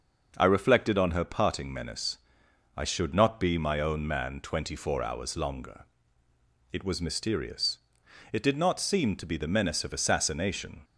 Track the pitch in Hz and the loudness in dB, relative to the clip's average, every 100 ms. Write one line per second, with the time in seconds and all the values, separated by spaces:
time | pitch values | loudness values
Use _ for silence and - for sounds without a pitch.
0 | _ _ _ - 92 98 - 120 - 101 | _ _ _ 2 4 6 6 4 6 2
1 | 92 87 82 - 104 - 69 64 60 55 | 2 0 -2 0 0 0 -8 -8 -8 -8
2 | - - _ _ _ _ _ - 76 - | -8 -8 _ _ _ _ _ -6 -4 0
3 | 82 85 110 - 90 85 76 76 76 78 | 0 4 4 4 2 2 2 0 0 -2
4 | 76 73 64 69 - 80 73 73 78 69 | -2 -2 -4 -8 -4 -4 -4 -6 -2 -2
5 | 58 60 64 82 73 67 64 - - _ | -2 -6 -8 -4 -4 -6 -12 -16 -20 _
6 | _ _ _ _ _ _ _ - 95 87 | _ _ _ _ _ _ _ -6 -4 -2
7 | 82 - 107 98 58 - - - _ _ | -2 -4 -2 -2 -4 -2 -2 -2 _ _
8 | _ - - 110 143 139 180 - - 202 | _ -20 -6 0 0 2 0 0 0 2
9 | 123 87 80 80 78 104 101 - - 76 | 2 0 -2 -4 0 2 2 -2 -4 -2
10 | - 90 - 76 98 - - - - | 2 2 2 -2 -2 -4 -10 -14 -20